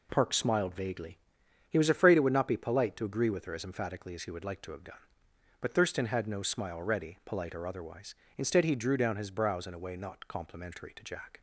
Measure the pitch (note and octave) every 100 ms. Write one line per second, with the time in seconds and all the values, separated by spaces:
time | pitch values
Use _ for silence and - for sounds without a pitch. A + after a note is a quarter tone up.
0 | _ - B2 - B2 A2 F#2+ F2 F#2+ F2+
1 | E2 - _ _ _ _ _ D#3+ D#3 -
2 | F3+ E3 C3+ C3+ C3 A2+ - B2+ A#2 -
3 | G#2+ G#2+ A#2 F#2 - E2 F#2+ F2+ F#2 -
4 | F#2 E2+ - E2+ G2 F#2+ - D2+ F2 -
5 | _ _ _ _ _ _ B2 - F3 -
6 | A#2 A#2+ G#2+ G2+ G2 - F#2+ E2+ F2+ G#2
7 | D#2+ G2 - G#2 E2+ E2+ F2 F#2+ D#2+ F2
8 | G2+ - _ - C3+ F3+ D#3+ C3 A#2 C3+
9 | A#2 G#2 G2+ G2 G#2+ F2+ F#2+ F2 F2+ F2+
10 | G2 - - F2+ E2+ E2+ F2 - D#2+ -
11 | - F2 - -